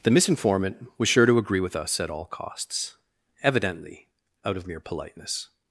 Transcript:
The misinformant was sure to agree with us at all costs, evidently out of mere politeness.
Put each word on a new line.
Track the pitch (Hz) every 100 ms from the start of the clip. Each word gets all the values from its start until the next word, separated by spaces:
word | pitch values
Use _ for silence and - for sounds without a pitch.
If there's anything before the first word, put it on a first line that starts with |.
The | 113
misinformant | 139 180 156 113 98 95 - - _
was | 113
sure | - 117
to | 120
agree | 104 95
with | 90
us | 82 78 -
at | 82
all | 78 82
costs, | - - - - - - _ _ _ _ _
evidently | 139 131 95 85 80 - _ _ _ _ 101
out | 95
of | 90
mere | 80
politeness. | - 80 71 - 76 - - _ _